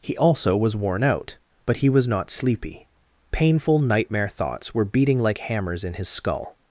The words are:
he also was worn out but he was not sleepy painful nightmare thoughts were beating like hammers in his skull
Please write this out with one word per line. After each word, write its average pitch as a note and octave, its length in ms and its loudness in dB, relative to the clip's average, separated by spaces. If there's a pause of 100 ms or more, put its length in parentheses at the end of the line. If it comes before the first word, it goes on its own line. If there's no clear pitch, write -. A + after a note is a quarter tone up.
he - 160 -8
also C3+ 400 2
was G#2+ 180 0
worn G2+ 280 -2
out B2+ 340 -2 (280)
but A#2+ 120 0
he C#3 120 4
was C3 180 4
not G2 240 -2
sleepy - 560 -4 (440)
painful D#3+ 480 2
nightmare G#2+ 500 0
thoughts - 440 -6
were A2+ 100 0
beating C3 360 2
like A2 180 0
hammers F#2 460 -4
in F2 100 -6
his F2+ 160 -6
skull - 480 -4 (120)